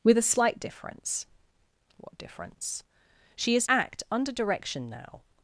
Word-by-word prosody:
"With 230 Hz, +1 st, +8 dB
a 235 Hz, -, +5 dB
slight 235 Hz, +1 st, +4 dB
difference." -, -, -6 dB, 0.7 s
"What -, -, -20 dB
difference?" -, -, -8 dB, 0.5 s
"She 235 Hz, -1 st, +2 dB
is 245 Hz, -1 st, +4 dB
act 260 Hz, 0 st, +3 dB
under 265 Hz, +5 st, -1 dB
direction 195 Hz, -, -3 dB
now." 120 Hz, +1 st, -15 dB
235 Hz, 130 wpm, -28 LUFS, 205-245 Hz, 0.7 s, With